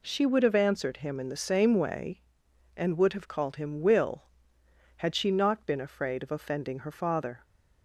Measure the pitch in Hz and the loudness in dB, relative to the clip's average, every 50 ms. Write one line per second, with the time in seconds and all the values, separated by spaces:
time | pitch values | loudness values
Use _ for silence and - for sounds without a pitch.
0 | - - - - 285 269 254 262 247 233 208 208 202 202 202 - - 131 127 - | -10 -10 -2 0 0 2 4 4 4 4 4 4 4 4 2 0 -2 -6 -6 -6
1 | 147 147 139 131 131 131 135 - - - 185 190 214 233 233 190 151 107 - - | -8 -6 -6 -6 -8 -8 -8 -10 -4 0 2 4 4 4 4 4 2 0 -4 -6
2 | - - 180 _ _ _ _ _ _ _ _ _ _ _ _ - 165 185 170 160 | -8 -10 -10 _ _ _ _ _ _ _ _ _ _ _ _ -4 -2 -2 2 2
3 | 190 190 190 196 - _ - 156 147 139 139 147 151 147 151 147 156 196 226 190 | 2 2 2 -2 -10 _ -4 -4 -4 -4 -4 -6 -8 -6 -6 0 4 4 6 6
4 | 139 - - - _ _ _ _ _ _ _ _ _ _ _ _ _ _ _ - | 4 0 -4 -10 _ _ _ _ _ _ _ _ _ _ _ _ _ _ _ -4
5 | - 170 - - - 202 190 190 196 202 220 214 _ - 147 135 135 139 - - | -4 -2 -2 0 0 0 2 2 2 2 0 -2 _ -4 -4 -4 -4 -10 -8 -6
6 | 143 131 127 131 135 135 151 151 - - 147 147 131 123 131 131 123 151 - - | -4 -4 -4 -4 -4 -6 -6 -8 -4 -4 -4 -4 -4 -6 -8 -8 -10 -12 -8 -6
7 | 180 170 165 160 139 120 123 - _ _ _ _ _ _ _ _ | -4 -2 -2 -2 -2 -6 -10 -12 _ _ _ _ _ _ _ _